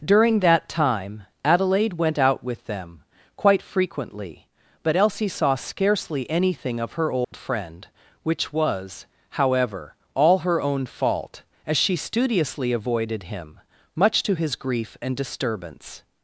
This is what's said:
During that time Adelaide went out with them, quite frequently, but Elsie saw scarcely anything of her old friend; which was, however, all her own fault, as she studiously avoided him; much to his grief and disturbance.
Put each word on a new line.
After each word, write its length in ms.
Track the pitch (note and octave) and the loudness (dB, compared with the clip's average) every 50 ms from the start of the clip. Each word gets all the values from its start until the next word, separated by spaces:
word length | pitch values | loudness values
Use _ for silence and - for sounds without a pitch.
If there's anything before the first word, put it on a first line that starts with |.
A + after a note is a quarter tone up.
| D3+ | 4
During 360 | D#3 G3+ G#3+ A3+ A#3 A3+ G#3 | 6 6 6 6 6 4 4
that 280 | F#3 E3+ E3 D#3+ - | 6 6 4 4 2
time 580 | - - E3+ D#3 C3+ A#2 G2+ F#2+ G2+ G#2+ A2 F#2+ _ _ _ - | -4 -2 0 2 2 2 0 -4 -8 -10 -12 -16 _ _ _ 2
Adelaide 480 | C#3+ E3+ F3+ F#3+ F#3 F#3+ G3+ G#3+ A3 F3 | 2 4 4 4 2 2 2 0 0 0
went 240 | D#3 E3 D#3+ D3 | 0 0 0 2
out 260 | D3 C3+ C3+ C3 - - | 4 2 2 2 0 -4
with 220 | B2 A#2+ - _ | -8 -8 -6 _
them, 380 | - G#2+ G2 F2+ E2+ E2+ D#2+ _ _ _ _ _ _ _ | -6 -6 -6 -6 -12 -16 -20 _ _ _ _ _ _ _
quite 260 | - - G3+ G2+ - | 2 4 4 4 4
frequently, 840 | - - - F#3+ F#3 F#3 - - A#2+ - - G#2 G#2 F2 - - _ _ _ _ _ _ _ _ | -2 -4 -2 -2 -2 0 -2 -8 -8 -8 -8 -10 -10 -10 -10 -16 _ _ _ _ _ _ _ _
but 140 | _ E3 D3+ | _ 0 4
Elsie 320 | F3+ G3+ G#3+ - - A3 | 4 4 2 2 -2 -4
saw 260 | G3 - - E3 C#3 C3+ | -4 -2 0 2 2 2
scarcely 720 | C3 - - - - F#3+ G3+ G#3 G3 - - D#3 C#3 B2 | 0 -4 -12 -4 0 2 2 2 0 -2 -6 -6 -6 -4
anything 520 | - D#3+ F3 F#3 F#3 F3 - - B2+ A#2 A#2 | -2 0 0 0 0 0 -2 -4 -6 -4 -4
of 140 | A#2 A#2 - | -4 -6 -4
her 180 | E3 E3 D3 | -4 -2 -2
old 260 | A#2+ B2+ B2 _ - | 0 -2 -4 _ -6
friend; 500 | - - - B2+ G#2+ F#2 E2 E2 F2 - - _ _ _ _ _ _ _ | -14 -6 -4 -4 -4 -4 -8 -12 -16 -20 -20 _ _ _ _ _ _ _
which 280 | D#3+ E3 - - - | -4 -2 -2 -4 -4
was, 540 | - D#3 D#3 C#3+ G#2+ F#2+ F#2+ F#2+ - - - _ _ _ _ _ | -2 0 0 0 0 -4 -6 -10 -14 -18 -20 _ _ _ _ _
however, 600 | - - C#3 C3 B2+ B2+ B2+ A2+ G2+ F2+ D2+ D2 - _ _ _ _ | -2 0 2 2 4 2 0 0 -2 -10 -12 -14 -20 _ _ _ _
all 240 | - D3 E3 F#3 F3+ | 4 4 4 4 4
her 200 | D3 F3+ F3 D#3 | 2 0 0 0
own 280 | - C#3+ C#3+ C3+ C3+ | 0 0 -2 -2 -4
fault, 560 | - - - C3+ A#2+ G2+ E2+ - - - - _ _ _ _ _ | -6 -4 -2 0 0 0 -2 -6 -10 -16 -20 _ _ _ _ _
as 100 | - D#3 | -4 -2
she 180 | - - - F#3 | 0 0 0 -2
studiously 760 | D#3+ - - - A3+ B3+ B3 A#3 F3 D3+ - - - C3 B2 | -4 -4 -4 -2 0 0 2 2 0 0 -2 -2 -4 -2 0
avoided 520 | A#2+ A2+ G#2+ B2 A#2+ A2+ A2+ A2 A2+ G#2 F#2+ | 0 0 0 0 0 0 0 -2 -4 -6 -6
him; 360 | E2+ G#2 F#2 D#2+ D#2 D2+ - _ _ _ _ _ _ _ | -8 -8 -8 -10 -12 -18 -20 _ _ _ _ _ _ _
much 300 | D#3 F#3 A3 - - | 2 2 2 2 0
to 140 | - - F#3+ | 0 0 0
his 200 | C#3+ E3 D3+ B2 | 0 0 -2 -4
grief 400 | _ - C3+ B2 A#2 A2 - - - | _ -2 -2 0 0 -2 -4 -8 -8
and 160 | - C3 C3 | -4 -4 -2
disturbance. 840 | B2 C3+ - - - C#3 A#2 A2 F#2+ F2 E2 D2 - - - - - _ _ _ _ | -2 -4 -6 -4 -4 -2 -2 -2 -4 -6 -12 -12 -14 -16 -18 -18 -18 _ _ _ _